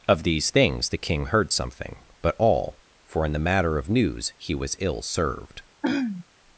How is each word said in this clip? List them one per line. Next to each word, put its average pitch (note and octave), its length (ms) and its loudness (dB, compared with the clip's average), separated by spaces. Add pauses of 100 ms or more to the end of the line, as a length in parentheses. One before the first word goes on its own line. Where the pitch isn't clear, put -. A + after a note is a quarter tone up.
Of F2 160 4
these D#2+ 280 2
things C#2+ 380 4
the - 80 -2
King C#2+ 300 -2
heard G2+ 260 2
something, - 480 -6 (220)
but - 160 2
all, G#2 420 0 (260)
for D#2 200 0
in D2+ 60 0
the D2+ 80 -2
matter E2+ 380 2
of C#2+ 120 -6
news E2+ 480 0
he - 160 -6
was C#2 260 -4
ill D#2 220 -2
served. - 600 -4 (960)